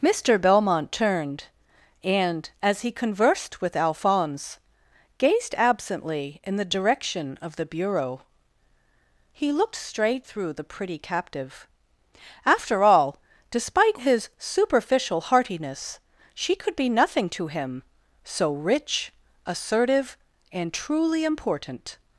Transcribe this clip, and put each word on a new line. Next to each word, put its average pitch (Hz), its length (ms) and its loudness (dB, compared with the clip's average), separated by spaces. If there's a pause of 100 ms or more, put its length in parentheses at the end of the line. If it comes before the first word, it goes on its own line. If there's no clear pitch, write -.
Mister 262 360 2
Belmont 185 520 4
turned, 165 540 -2 (580)
and, 180 460 0 (140)
as 202 180 0
he 240 100 -4
conversed 226 680 0
with 180 140 -4
Alphonse, 160 840 0 (640)
gazed 392 400 2
absently 156 840 -2
in 196 120 -4
the 202 100 -2
direction 190 720 -2
of 165 160 -12
the 160 120 -6
bureau. 160 560 -4 (1080)
He 294 200 -2
looked 330 240 0
straight 233 500 -2
through 175 300 -6
the 147 100 -10
pretty 180 340 -8
captive. 147 720 -8 (760)
After 254 360 2
all, 165 380 6 (300)
despite 415 480 2
his 247 400 2
superficial 262 840 0
heartiness, 165 800 -2 (340)
she - 220 -2
could - 200 -4
be 262 120 0
nothing 240 420 2
to 170 180 -6
him 135 360 -6 (400)
so 151 300 -2
rich, 185 580 -2 (340)
assertive, 240 720 0 (340)
and 170 220 -6
truly 320 540 0
important. 170 720 -4 (220)